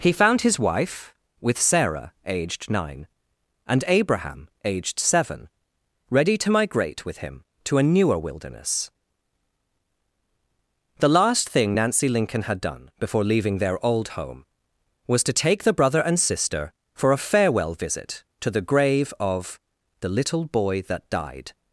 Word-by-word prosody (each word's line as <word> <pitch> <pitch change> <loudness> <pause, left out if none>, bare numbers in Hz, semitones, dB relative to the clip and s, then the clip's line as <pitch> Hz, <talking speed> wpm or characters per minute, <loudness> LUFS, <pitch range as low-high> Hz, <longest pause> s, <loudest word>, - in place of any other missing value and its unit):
He 175 - +5
found 210 +7 +5
his 235 -4 +3
wife, - - -3 0.3
with 120 +1 -1
Sarah, - - +2
aged 90 +1 -5
nine, 75 -9 -5 0.6
and 130 +2 +1
Abraham, 80 - 0 0.2
aged 95 -4 -3
seven, - - +1 0.6
ready 145 +12 +3
to 200 - -1
migrate 215 -1 0
with - - -10
him 65 -2 -12 0.2
to 140 - +1
a 135 - +4
newer 175 - +4
wilderness. 80 - -5 2.1
The 145 - +4
last 225 +10 +4
thing 105 0 +1
Nancy 115 +6 +2
Lincoln 115 -2 -1
had 95 -1 -5
done 65 -3 -8
before 110 -2 -1
leaving 105 -2 0
their 95 -2 -2
old 115 -2 0
home 65 -4 -11 0.6
was 125 0 +3
to - - -1
take 185 +8 +2
the 225 - +5
brother 160 0 +3
and 170 +1 +2
sister 75 - 0 0.2
for 135 - +1
a 140 0 +2
farewell 180 - +2
visit 85 - -6 0.2
to - - -2
the - - -3
grave 140 0 +2
of 95 -2 -4 0.4
"the 95 - -5
little 150 - -1
boy 100 -9 -2
that - - -8
died." 65 0 -7
120 Hz, 145 wpm, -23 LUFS, -, 2.1 s, He